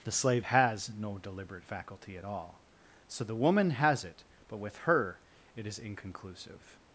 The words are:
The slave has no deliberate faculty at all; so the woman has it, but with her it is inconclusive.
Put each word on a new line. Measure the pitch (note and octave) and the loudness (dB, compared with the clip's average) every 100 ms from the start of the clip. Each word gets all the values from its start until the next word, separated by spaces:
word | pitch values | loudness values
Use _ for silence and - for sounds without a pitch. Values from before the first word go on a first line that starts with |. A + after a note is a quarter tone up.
The | - | -2
slave | - C3+ B2 | 2 4 2
has | G#2 B2 B2+ G#2+ - G#2+ | 6 6 6 2 -8 -6
no | G#2+ G2+ | -6 -6
deliberate | G2 F#2+ F#2 F#2 | -8 -10 -10 -12
faculty | - G2 - G2 - F#2 | -8 -8 -8 -14 -12 -10
at | |
all; | G2 G2+ E2+ E2+ - _ - - - | -8 -8 -10 -16 -20 _ -20 -20 -16
so | - | -8
the | A2 A2+ | -6 2
woman | C#3+ G3+ F#3+ | 4 6 4
has | B2+ D3+ C#3 | 4 4 4
it, | F2+ - - - - | -2 -14 -20 -20 -12
but | G#2+ | -8
with | G2+ - | -8 -2
her | - D#3+ G2 F2 - - - - | 4 4 2 -6 -20 -20 -16 -10
it | G#2 | -8
is | G2+ | -8
inconclusive. | A2+ G2+ F#2+ F2+ F#2+ F2 F2 F#2+ - - _ | -10 -10 -10 -12 -14 -14 -16 -18 -20 -20 _